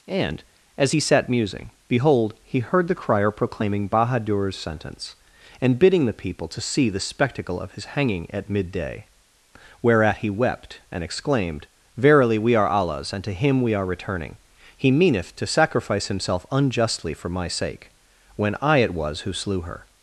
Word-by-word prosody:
And, - - -3 0.3
as 140 -2 +2
he 155 - +2
sat 140 - +4
musing 115 -3 -2 0.2
behold, 120 -4 +3
he 130 - -2
heard 180 +9 +1
the 185 - 0
crier 105 -7 +1
proclaiming 100 -3 -3
Bahadur's 110 -4 0
sentence 80 -5 -10 0.4
and 125 -1 +3
bidding 185 -5 +6
the 110 - 0
people 95 -1 -9
to - - -10
see - - +1
the - - -4
spectacle - - -2
of - - -11
his - - -12
hanging 110 -12 -1
at 100 0 -7
midday; 95 -3 -5 0.7
whereat 110 -3 +5
he 110 - -3
wept 100 - -3
and 90 -2 -6
exclaimed, 90 - -3 0.3
"Verily, 130 -6 +6
we 120 +3 +3
are 105 -3 +4
Allah's 90 -5 -1
and 100 -1 -7
to 105 - -5
Him 130 +7 +2
we 115 -3 +1
are 100 -1 -1
returning! 90 -3 -6 0.4
He 135 -1 +3
meaneth 180 +6 +3
to - - -6
sacrifice 125 -10 +1
himself 95 -3 -3
unjustly 115 - 0
for 85 - -9
my 90 -1 -5
sake, - - -5 0.5
when 105 0 0
I 150 +2 +4
it 105 -8 +3
was 75 -2 -5
who 95 - -6
slew 95 +1 -4
her. 85 - -13
105 Hz, 170 wpm, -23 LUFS, 95-125 Hz, 0.7 s, bidding